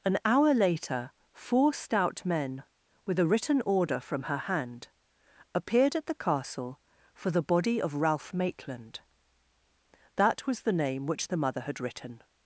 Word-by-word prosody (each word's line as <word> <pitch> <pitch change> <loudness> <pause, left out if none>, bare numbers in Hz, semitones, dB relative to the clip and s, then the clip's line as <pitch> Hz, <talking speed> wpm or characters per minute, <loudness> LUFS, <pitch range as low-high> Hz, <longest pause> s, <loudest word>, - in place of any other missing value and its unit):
An 195 0 +2
hour 280 +7 +6
later 160 - +1 0.2
four 265 +5 +2
stout 200 -10 -1
men, 140 -6 -2 0.4
with 185 -3 -1
a 175 - +5
written 255 - +3
order 185 -7 +2
from 140 -2 -5
her 140 0 -2
hand, 130 -8 -4 0.6
appeared 240 - +3
at 315 -2 -3
the 325 - -3
castle 135 - -3 0.3
for 190 - -4
the 175 -1 +1
body 175 - +2
of 145 - -3
Ralph 155 +3 0
Maitland. 135 -11 -5 1.1
That 210 +7 +3
was 255 -4 -1
the 220 - +1
name 135 -5 -1
which 160 0 -2
the 180 - -2
mother 135 -4 -1
had 145 - -7
written. 125 -1 -9
175 Hz, 155 wpm, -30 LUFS, 140-215 Hz, 1.1 s, hour